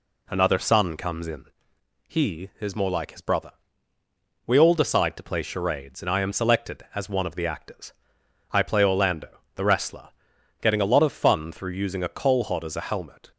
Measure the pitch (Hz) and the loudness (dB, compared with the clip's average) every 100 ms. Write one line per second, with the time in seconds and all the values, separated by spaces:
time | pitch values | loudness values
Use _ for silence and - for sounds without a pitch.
0 | _ _ _ 95 95 92 - 110 92 78 | _ _ _ 2 4 4 4 2 2 -4
1 | 87 82 82 73 - _ _ _ _ _ | -6 -4 -6 -10 -14 _ _ _ _ _
2 | _ 165 127 80 95 _ 104 95 95 87 | _ -2 -2 -2 -12 _ -8 -2 -2 -2
3 | 78 - - 87 78 _ _ _ _ _ | -6 -10 -2 -2 -2 _ _ _ _ _
4 | _ _ _ _ - 131 165 165 139 107 | _ _ _ _ 0 6 6 4 2 2
5 | 85 - - 87 78 92 87 73 69 - | 0 -4 -6 -4 -4 -4 -2 -4 -8 -8
6 | 87 95 98 - 117 117 - 78 - 101 | -2 0 -2 0 2 2 0 -14 -10 -10
7 | 98 95 87 87 85 76 - - - _ | -4 -4 -2 -4 -6 -6 -14 -20 -20 _
8 | _ _ _ _ _ 101 98 104 101 95 | _ _ _ _ _ -2 0 2 2 2
9 | 95 80 73 - _ - 98 95 - 78 | 0 -2 -8 -20 _ -4 0 0 -2 -14
10 | 85 _ _ _ _ _ 113 104 101 131 | -20 _ _ _ _ _ 0 2 4 4
11 | 151 - 139 87 78 - 92 90 98 90 | 4 2 2 2 -2 -8 -8 -4 -4 -2
12 | 90 - 139 131 110 87 82 80 - 104 | -6 -2 0 0 0 -4 -4 -8 -6 -6
13 | 82 - - | -6 -16 -20